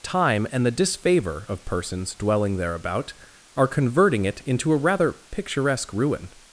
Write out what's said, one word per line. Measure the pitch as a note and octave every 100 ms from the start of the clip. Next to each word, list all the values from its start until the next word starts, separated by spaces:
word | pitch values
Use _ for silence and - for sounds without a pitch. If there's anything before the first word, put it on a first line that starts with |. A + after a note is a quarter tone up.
Time | - F#3 E3 G#2+ G#2+
and | C3
the | A#2+
disfavor | A#2 F#3 - F3+ F3+ F2+ D2+ G2
of | G2
persons | - F#2 - F#2 F#2
dwelling | - G#2 G#2+ G2+ F#2+
thereabout | F2 E2+ F2 F#2+ - - - - -
are | - C3
converting | - C3 C3 G3 A#2
it | G2 -
into | - B2+ D#3
a | D3+
rather | D#3 F#3+ D#3+
picturesque | - - - G3 - C#3 C3 -
ruin. | G2+ C#3+ A#2+ F#2 - -